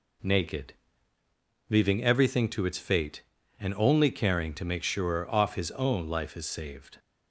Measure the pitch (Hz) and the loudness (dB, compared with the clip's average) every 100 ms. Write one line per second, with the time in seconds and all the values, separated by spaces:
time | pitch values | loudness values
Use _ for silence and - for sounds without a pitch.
0 | _ _ 98 98 82 76 71 - _ _ | _ _ 0 0 0 -6 -10 -20 _ _
1 | _ _ _ _ _ _ _ 107 98 101 | _ _ _ _ _ _ _ 2 4 2
2 | 123 120 131 127 113 - 92 - - 92 | 2 4 4 2 0 0 -2 -4 -2 0
3 | 76 - _ _ _ _ 98 98 113 151 | 0 -10 _ _ _ _ -6 2 4 6
4 | 147 - 101 87 80 76 87 87 - - | 4 2 0 0 -2 -4 -4 -4 -4 -2
5 | 90 85 87 113 104 - 82 - 135 104 | -2 -2 0 0 2 0 -6 -2 -2 0
6 | 80 82 76 - - - 76 67 - - | -2 -4 -4 -8 -10 -8 -10 -12 -18 -20
7 | _ _ _ | _ _ _